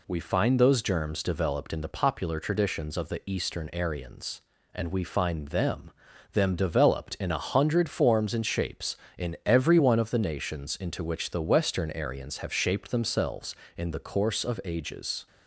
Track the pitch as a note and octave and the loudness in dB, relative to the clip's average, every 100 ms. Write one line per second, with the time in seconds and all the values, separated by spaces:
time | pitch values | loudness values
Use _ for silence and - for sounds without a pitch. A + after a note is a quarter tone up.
0 | - F2 - F#2 A2 C3 B2+ B2+ - F2 | -4 -4 0 2 4 6 6 6 2 0
1 | D#2 D2+ - E2+ D#2 C#2+ - D#2+ D2 - | 0 -2 -2 0 0 0 -4 -6 -4 0
2 | C#3 - F2 D#2+ - G2+ G2+ - D#2 F2 | 0 0 -4 -2 -2 0 0 -2 -4 -4
3 | D#2+ E2 - F#2+ - E2+ D#2 F2 F2 D2 | -4 -6 -4 -4 -4 -6 -6 -2 -2 -4
4 | B1+ G1+ - - _ _ _ - E2 F#2+ | -8 -12 -12 -12 _ _ _ -6 -2 -2
5 | F2 - F2 E2 D2 F2+ C#3 - C#2+ _ | 0 0 0 0 -2 0 0 -2 -10 _
6 | - - - G#2+ F#2+ F2+ F#2 A2 C#3 D#2+ | -20 -20 -4 2 2 2 2 6 4 4
7 | - - F2+ D2+ - C3 D3+ E3 E3 - | -6 -6 -2 -2 2 2 4 2 0 2
8 | C#3 A2 G#2+ A2+ A2 - D2 - - - | 4 4 2 -2 -2 -2 -4 -6 -10 -10
9 | - - F2 D#2+ - B2 C3 F3 C3+ A2+ | -16 -6 -4 -2 4 4 6 6 6 4
10 | A2+ A#2+ F#2+ C#2+ - D2 C#2+ - F2+ - | 2 0 0 -2 -6 -6 -8 -6 -6 -4
11 | E2 D#2+ - F2 D#2+ C#3 D#3 - D#2 D#2 | -4 -4 -4 -4 2 2 2 -4 -4 -4
12 | C#2+ C2+ C2+ - E2 - - G2 - A#2+ | -6 -6 -10 -8 -6 -2 0 0 -2 -2
13 | A#2 - D#2 G1+ - - - - E2+ D2+ | 0 -2 -2 -4 -12 -14 -16 -6 -4 -4
14 | - G2 G#2+ - - A2+ F#2 E2 D#2 - | -2 0 0 -2 -4 -4 -4 -6 -6 -10
15 | - - - _ | -8 -8 -10 _